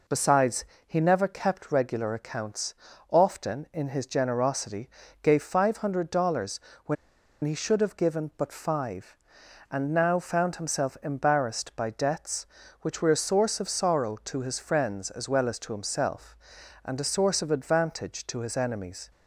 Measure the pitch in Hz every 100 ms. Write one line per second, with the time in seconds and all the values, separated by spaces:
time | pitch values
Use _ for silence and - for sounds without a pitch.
0 | _ 147 - 139 131 - - _ _ 165
1 | 165 185 190 - 196 185 - 143 123 117
2 | 110 113 - 123 107 - - - - -
3 | _ 160 196 - - 117 151 170 139 139
4 | 123 139 127 120 131 131 - 101 123 -
5 | - _ - 147 - 185 202 220 208 185
6 | 170 180 180 147 98 - - - - 151
7 | _ _ _ _ 147 156 - 214 208 -
8 | 170 160 156 - 139 - - 156 123 95
9 | - _ _ - - - - 135 139 165
10 | 170 175 - 170 180 - 160 - 135 -
11 | 143 139 147 147 120 - - - 113 -
12 | 139 160 - - - - - _ 160 -
13 | 165 151 - 196 220 - 196 - 185 160
14 | 117 107 - 135 127 123 - 160 123 98
15 | - - 117 135 123 110 - 107 - -
16 | 120 - - - - - - - - 131
17 | 143 - 196 190 156 147 - 165 165 -
18 | 95 - - 123 117 135 123 110 92 92
19 | - _